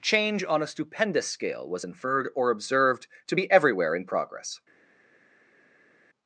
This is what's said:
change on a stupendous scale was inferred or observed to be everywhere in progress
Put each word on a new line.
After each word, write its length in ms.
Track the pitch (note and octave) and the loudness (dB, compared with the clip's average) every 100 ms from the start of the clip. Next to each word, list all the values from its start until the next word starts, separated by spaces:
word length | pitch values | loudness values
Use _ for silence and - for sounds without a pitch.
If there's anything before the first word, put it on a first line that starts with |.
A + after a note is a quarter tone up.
change 420 | - G#3+ G#3+ G#3 | 2 0 0 -2
on 200 | F3+ D#3 | 0 -2
a 40 | D3+ | -2
stupendous 600 | - D3+ - G#3+ D3 - | -6 -8 -2 0 0 -2
scale 400 | - F#2+ A#1+ C2+ | -6 -6 -6 -6
was 180 | F2 | -6
inferred 460 | F2+ F2 B2+ C3+ C3 | -8 -8 -2 -2 -2
or 160 | - B2 | 0 0
observed 560 | A2 - C3+ C3+ A#2+ - - - | 0 0 2 2 2 -8 -20 -2
to 80 | |
be 160 | F3 F#3+ | -2 6
everywhere 440 | F#3 D3 F#2+ D#2+ | 6 6 2 0
in 120 | E2+ F#2 | -2 -2
progress 540 | F#2 C#2+ - - - _ _ _ _ _ _ _ _ _ _ _ _ _ _ _ _ | -4 -4 -10 -14 -16 _ _ _ _ _ _ _ _ _ _ _ _ _ _ _ _